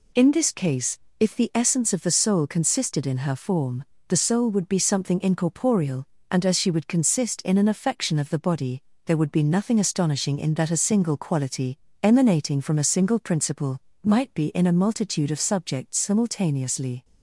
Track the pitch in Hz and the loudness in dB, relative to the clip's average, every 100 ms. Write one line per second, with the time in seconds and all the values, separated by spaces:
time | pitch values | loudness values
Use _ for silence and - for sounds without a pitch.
0 | _ - 262 320 302 - 180 131 - - | _ 4 4 4 -2 -2 -2 -2 -4 -8
1 | - _ 220 - 233 233 240 262 233 180 | -16 _ -2 0 0 0 0 0 0 -2
2 | 175 - 220 190 147 170 160 - 254 160 | 0 0 2 0 0 0 0 -2 -2 -2
3 | 135 131 139 131 - 175 131 123 - - | -2 -2 -2 -4 -2 -2 -2 -4 -10 -20
4 | _ 180 - 233 240 202 170 190 - 196 | _ -2 0 0 2 0 0 -2 0 0
5 | 185 180 190 180 170 - 254 220 143 131 | 0 0 0 0 -2 -2 0 0 0 -6
6 | 143 - _ 185 185 180 196 165 - 170 | -10 -20 _ 0 2 0 0 -2 -2 -2
7 | 156 - 233 - - 196 208 208 277 - | 0 0 -2 -4 0 2 2 0 -4 -4
8 | - 151 143 151 185 165 131 127 - - | -2 -2 0 -2 -2 -2 -4 -6 -14 -14
9 | - 160 151 165 147 175 - 226 190 - | -2 0 2 2 2 0 2 2 2 0
10 | 165 139 - 143 156 156 160 170 - 214 | 0 0 -2 -2 -2 0 0 0 2 0
11 | 165 143 - 160 135 - 127 131 - _ | 0 -2 -2 -2 -2 -4 -6 -6 -18 _
12 | 208 247 254 165 - 143 135 151 139 185 | 4 4 4 2 0 -4 0 0 0 0
13 | 185 226 - 160 - 151 143 131 - _ | 0 0 0 -2 -2 -4 -4 -6 -12 _
14 | 214 214 269 - 151 - 180 175 202 - | 2 2 0 -4 -2 2 2 4 2 -2
15 | 214 - 143 151 - 196 - 131 - - | -4 -2 -2 -2 -2 -2 -4 -8 -6 -6
16 | - 208 233 - 175 139 127 - 131 123 | 0 0 0 -2 -2 0 -4 -4 -6 -8
17 | _ _ | _ _